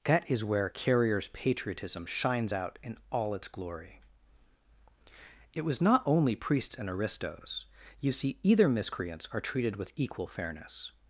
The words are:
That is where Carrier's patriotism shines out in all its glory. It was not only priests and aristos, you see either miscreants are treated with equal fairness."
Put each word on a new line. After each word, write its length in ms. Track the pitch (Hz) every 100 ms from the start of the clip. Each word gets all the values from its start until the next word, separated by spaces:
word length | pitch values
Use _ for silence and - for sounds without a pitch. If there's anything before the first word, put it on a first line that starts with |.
That 240 | - 165 -
is 140 | 123
where 260 | 107 104 98
Carrier's 600 | - - 123 117 101 -
patriotism 760 | - 135 127 104 90 92 90 87
shines 480 | - 127 123 110
out 240 | 98 90 -
in 140 | 117 110 -
all 220 | 127 107
its 140 | 101 -
glory. 540 | - 90 82 85 - - _ _ - _ _ _ _ - _ - - - - -
It 120 | -
was 160 | 156 131
not 220 | 185 254
only 300 | - 160 139
priests 400 | 104 - 143 -
and 140 | - 98
aristos, 760 | 92 107 - 82 80 - - - - - -
you 120 | 139
see 280 | 127 135 -
either 260 | 190 220 175
miscreants 580 | 117 98 - 87 82 -
are 80 | 110
treated 360 | - 131 117 98
with 160 | 95
equal 320 | - 131 - 87
fairness." 680 | - 85 78 - - - _